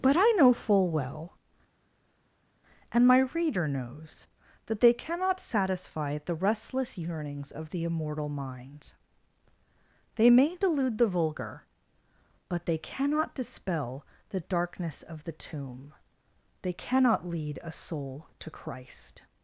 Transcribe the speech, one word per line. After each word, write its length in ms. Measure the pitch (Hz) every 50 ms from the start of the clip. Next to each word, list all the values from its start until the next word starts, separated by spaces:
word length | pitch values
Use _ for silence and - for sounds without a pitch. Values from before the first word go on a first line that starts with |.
But 160 | - 254 285
I 160 | 330 403 480 453
know 160 | 403 294 247
full 380 | 240 - - - 208 196 185 175
well, 480 | 160 151 127 131 139 147 160 175 _ _ _ _ _ _ _ _ _ _ _ _ _ _ _ _ _ _ _ _ _ _ _ _ _ _ _ _ - _ _ -
and 160 | - 240 247 247
my 120 | 254 262 269 254 -
reader 340 | 330 349 320 214 190 160 147
knows 600 | 139 135 123 117 131 151 160 - - - - _ _ _ _ _ _ _ _
that 160 | - 220 208
they 100 | 247 240
cannot 480 | 240 240 - - 339 349 370 381 370 370
satisfy 800 | - - - 214 190 185 185 175 - - - 160 151 143 147 151
the 160 | _ - 170
restless 640 | 156 185 202 226 - - - - 262 254 - - -
yearnings 540 | 160 170 165 160 151 147 143 143 143 -
of 180 | - 147 160 156
the 140 | - 170 165
immortal 440 | 170 170 160 156 151 151 151 147 147
mind. 640 | 147 143 139 131 127 127 127 135 143 147 - - - _ _ _ _ _ _ _ _ _ _ _ _ _ _ _ _ _ _ _ _ _ _ _ _
They 140 | - 220 240
may 260 | 240 247 277 320 359
delude 420 | 349 392 370 320 277 262 262 220 214
the 100 | 240 202
vulgar, 560 | 180 180 165 156 147 - 113 107 113 151 _ _ _ _ _ _ _ _ _ _ _ _ _ _ _ _ _ _
but 180 | 175 170 -
they 120 | - 165 156
cannot 560 | - - - - 269 285 294 302 311 - -
dispel 680 | - 247 - - - _ 190 175 156 131 120 127 143 _ _ - _ _ _
the 100 | - 185
darkness 600 | - _ 190 170 175 175 - - 175 165 - -
of 220 | - - 165 156 -
the 80 | 170
tomb, 600 | 151 _ - - - 147 139 131 123 127 139 147 143 _ _ _ _ _ _ _ _ _ _ _ _ _
they 120 | - 180 175
cannot 520 | - - - 247 262 254 254 208 - -
lead 320 | 175 170 165 151 147 143 - -
a 80 | 151
soul 560 | - - - - 170 147 139 135 131 147 - - _ _
to 100 | - 156
Christ. 720 | - - - 160 123 131 127 - - - - - - - - _ _ _